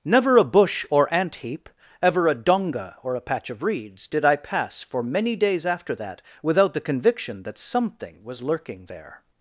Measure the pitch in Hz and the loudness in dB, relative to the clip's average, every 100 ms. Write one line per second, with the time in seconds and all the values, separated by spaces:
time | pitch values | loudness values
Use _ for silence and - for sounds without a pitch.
0 | 147 240 254 247 139 190 190 - - 143 | 4 4 6 4 6 6 4 0 0 2
1 | 139 170 185 - 117 - - _ _ _ | 4 0 -2 -8 -10 -10 -14 _ _ _
2 | 180 175 165 131 113 190 185 120 92 - | 0 4 2 2 2 2 0 -6 -10 -10
3 | 127 127 - 127 - 110 180 175 107 95 | -6 -6 -4 -6 -6 -6 -4 -4 -8 -12
4 | - 151 147 147 - 190 117 - - 127 | -4 2 2 2 -2 -4 -4 -6 -4 -6
5 | 120 165 226 214 202 185 170 175 - 113 | -2 -2 -2 0 0 0 -2 -4 -6 -8
6 | 101 90 _ - 151 165 - 156 - 135 | -8 -12 _ -8 0 2 2 0 -4 0
7 | 135 233 - 98 92 - - 247 233 _ | 0 0 -10 -10 -10 -6 -2 -2 -2 _
8 | 92 82 107 123 131 160 - 95 92 87 | -16 -14 -14 -8 -4 -4 -6 -14 -14 -16
9 | 76 - _ _ | -16 -20 _ _